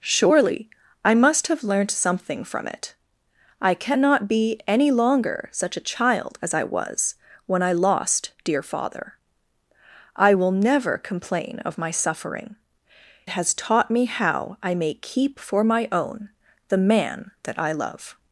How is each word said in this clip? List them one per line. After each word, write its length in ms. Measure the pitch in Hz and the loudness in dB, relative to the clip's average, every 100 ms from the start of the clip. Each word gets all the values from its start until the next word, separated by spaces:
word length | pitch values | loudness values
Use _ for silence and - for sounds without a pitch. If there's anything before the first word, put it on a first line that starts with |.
Surely, 640 | - - 262 302 190 - - _ _ _ | -2 2 6 6 4 -2 -10 _ _ _
I 80 | 220 | 2
must 340 | 226 262 311 - | 6 6 4 -2
have 160 | 311 | -4
learnt 280 | 214 196 202 | 0 0 0
something 520 | - 180 185 - - | -2 -2 -2 -4 -10
from 240 | - - - | -6 -8 -8
it? 280 | - - _ _ _ _ _ _ _ | -10 -16 _ _ _ _ _ _ _
I 140 | 190 | 0
cannot 520 | 180 - 277 277 285 202 | 0 0 2 4 2 2
be 320 | 220 220 220 - | 0 0 -2 0
any 220 | 220 285 | 2 4
longer 600 | 240 240 277 220 - - | 4 4 2 0 -4 -8
such 260 | - 175 - | -6 -6 -6
a 40 | |
child 580 | - - 247 220 - - | -8 -2 0 0 -4 -8
as 120 | 165 | -4
I 100 | 156 | -2
was 520 | - - - - - - _ - | -2 -4 -4 -4 -4 -6 _ -20
when 160 | - 185 | -4 0
I 100 | 180 | 2
lost 600 | 175 190 180 - - - _ | 2 2 2 0 -2 -4 _
dear 200 | - 143 | -2 -2
Father. 500 | - - - - - _ _ _ _ _ _ _ _ - - | -2 -6 -6 -8 -14 _ _ _ _ _ _ _ _ -20 -18
I 180 | - 202 | 2 4
will 180 | 196 185 | 6 4
never 460 | 190 220 285 214 - | 2 2 2 0 -4
complain 600 | - 180 - 175 - - | -6 -10 -4 -6 -6 -10
of 180 | - - | -10 -6
my 140 | 165 | -6
suffering, 640 | 165 170 160 - - - - _ _ _ _ - _ - | -2 -2 -4 -8 -10 -12 -20 _ _ _ _ -20 _ -8
has 240 | 180 170 | -4 -2
taught 380 | - - 220 - | -4 2 2 4
me 140 | 233 | 0
how 520 | 247 - 180 67 - - | 0 0 0 0 -6 -8
I 100 | 190 | -4
may 220 | 180 160 | -2 -2
keep 440 | - - 254 277 - | -4 -6 -2 -2 -4
for 240 | - 196 | -2 2
my 240 | 220 226 233 | 2 2 0
own 380 | 175 147 - 208 _ _ _ _ | -2 -4 -10 -16 _ _ _ _
the 80 | 190 | 2
man 520 | 190 220 151 - - _ | 4 4 2 -6 -16 _
that 160 | - - | -10 -4
I 140 | 156 | -4
love." 440 | 156 - - - - _ | -2 -6 -8 -18 -20 _